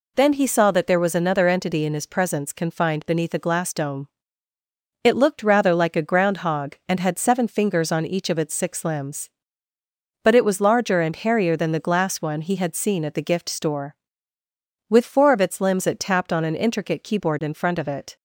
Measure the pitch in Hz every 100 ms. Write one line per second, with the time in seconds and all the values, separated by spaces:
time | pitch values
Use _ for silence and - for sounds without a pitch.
0 | _ - 285 277 262 - 208 180 170 180
1 | 170 170 175 190 175 180 175 165 151 151
2 | - - 185 156 143 - 165 - 170 151
3 | - 165 165 160 175 170 175 - 147 139
4 | 143 _ _ _ _ _ _ _ _ _
5 | 240 226 294 - 214 202 202 170 170 170
6 | 156 180 196 196 175 151 143 - - 180
7 | 185 175 - 247 233 - 208 175 160 160
8 | 160 190 - 165 156 - 180 - 170 151
9 | 139 147 - _ _ _ _ _ _ _
10 | _ _ 220 240 208 190 202 240 226 180
11 | 160 160 220 233 175 160 160 160 175 175
12 | 190 - 156 151 160 185 180 - - 190
13 | 151 156 147 170 - - 160 147 143 _
14 | _ _ _ _ _ _ _ _ _ 220
15 | 240 269 285 240 180 - 190 190 180 -
16 | - 185 - 165 160 160 226 220 - 160
17 | - 208 165 151 151 151 180 175 147 139
18 | - -